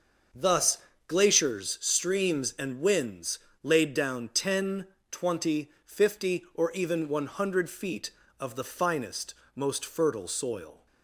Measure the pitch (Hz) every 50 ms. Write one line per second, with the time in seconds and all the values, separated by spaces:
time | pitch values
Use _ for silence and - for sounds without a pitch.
0 | _ _ _ _ _ _ - 123 139 185 180 151 - - - - - _ _ _
1 | _ - 156 185 202 202 - - 170 135 113 98 95 - - - - - - -
2 | - 175 190 196 190 185 160 143 127 - - - 139 135 127 127 147 202 208 170
3 | 131 110 95 87 82 - - - - _ _ _ - 139 160 165 160 147 127 151
4 | 147 135 131 123 120 113 _ - - 190 190 196 196 190 196 196 185 - _ _
5 | _ _ - - 175 180 175 165 - 165 156 151 143 - _ _ _ - - -
6 | 208 208 202 - 185 185 180 170 - - _ - 165 165 165 190 180 160 170 165
7 | 160 147 143 151 143 131 - - 202 196 180 185 175 - - - - 185 - -
8 | - - - _ _ _ _ _ 139 127 117 135 127 - - - 180 175 165 147
9 | 117 92 - - - - - - _ _ _ 131 139 139 123 - - - - -
10 | 165 151 120 107 87 - - - - 123 113 95 82 76 - - _ _ _ _